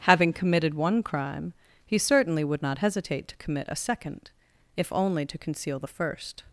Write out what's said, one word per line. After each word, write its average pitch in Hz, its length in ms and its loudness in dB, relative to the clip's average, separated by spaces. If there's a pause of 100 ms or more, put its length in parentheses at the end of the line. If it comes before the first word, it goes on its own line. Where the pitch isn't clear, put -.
Having 170 280 6
committed 170 400 2
one 175 300 0
crime 147 500 -4 (320)
he 214 120 0
certainly 170 460 4
would 147 180 0
not 135 180 -2
hesitate 190 500 -2
to - 100 -18
commit 143 300 -4
a - 80 -6
second, - 560 -6 (460)
if 175 160 -2
only 185 320 0
to 147 120 -10
conceal 147 420 -4
the 151 80 -8
first. - 640 -8